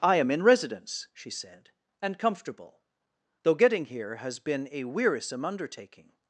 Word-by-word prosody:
"I 185 +2 +7
am 135 - +3
in 150 +4 +1
residence," 250 - +3
she - - -16
said, - - -11 0.3
"and 195 -1 -4
comfortable, 225 -3 -4 0.6
though 160 -1 +4
getting 225 -9 +5
here 115 -1 -9
has 125 -2 -6
been 140 0 -4
a 140 -3 -7
wearisome 125 - -1
undertaking. - - -9
160 Hz, 150 wpm, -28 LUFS, 130-220 Hz, 0.6 s, I